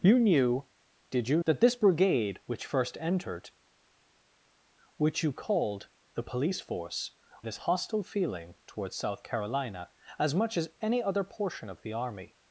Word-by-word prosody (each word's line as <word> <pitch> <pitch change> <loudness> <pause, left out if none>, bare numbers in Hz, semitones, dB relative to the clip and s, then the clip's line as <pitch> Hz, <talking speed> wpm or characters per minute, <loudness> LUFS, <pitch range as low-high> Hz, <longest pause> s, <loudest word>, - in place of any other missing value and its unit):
You 210 +7 +10
knew, 140 - +5 0.5
did 125 -2 0
you 155 +4 +5
that 160 -2 +2
this 245 +1 +7
brigade 175 - +4
which 120 - -4
first 130 -3 0
entered, 165 - -2 1.5
which 155 +2 +2
you 150 -3 +2
called 105 -4 -1 0.2
the - - -3
police 145 +9 -1
force, 85 0 -5 0.3
this 110 -1 -6
hostile 185 +4 0
feeling 115 - -3
towards - - -6
South - - -4
Carolina 105 - -3 0.3
as 150 -1 +2
much 220 +6 +1
as 165 -2 0
any 235 +3 +2
other 200 -2 +1
portion 190 - -5
of 90 - -13
the 110 - -7
army 115 -5 -6
150 Hz, 150 wpm, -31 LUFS, 115-190 Hz, 1.5 s, You